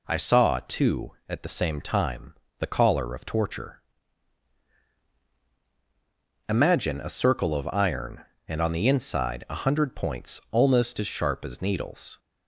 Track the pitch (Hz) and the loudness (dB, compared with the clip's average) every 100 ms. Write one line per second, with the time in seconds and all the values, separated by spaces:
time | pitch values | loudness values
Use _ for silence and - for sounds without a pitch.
0 | - 82 - 123 104 64 - - 135 67 | -2 -2 4 4 4 2 -4 2 2 2
1 | 55 - - 87 - - 85 73 - 104 | -4 -14 -10 -8 -4 0 0 -2 -2 0
2 | 78 58 58 - _ _ 82 - 117 76 | 0 -4 -12 -20 _ _ -4 2 4 2
3 | 60 62 - 110 104 - - - _ _ | -2 -8 -4 -2 -2 -6 -12 -16 _ _
4 | _ _ _ _ _ _ _ _ _ _ | _ _ _ _ _ _ _ _ _ _
5 | _ _ _ _ _ _ _ _ _ _ | _ _ _ _ _ _ _ _ _ _
6 | _ _ _ _ - 113 156 170 78 69 | _ _ _ _ 0 2 4 4 0 -4
7 | - - 127 131 85 76 69 101 98 65 | -4 2 2 2 0 0 -2 0 0 0
8 | 60 53 - _ - 78 82 82 110 135 | -8 -12 -18 _ -8 -2 0 2 2 2
9 | - 71 62 60 - 76 127 147 143 - | 2 0 -2 -4 -8 -4 0 0 0 -2
10 | 80 62 - - _ - 139 127 120 - | -4 -4 -4 -6 _ 2 4 4 2 -2
11 | 104 - 76 71 71 64 98 90 50 50 | -4 0 -2 -2 -6 -4 -2 -2 -4 -6
12 | - - _ _ | -6 -8 _ _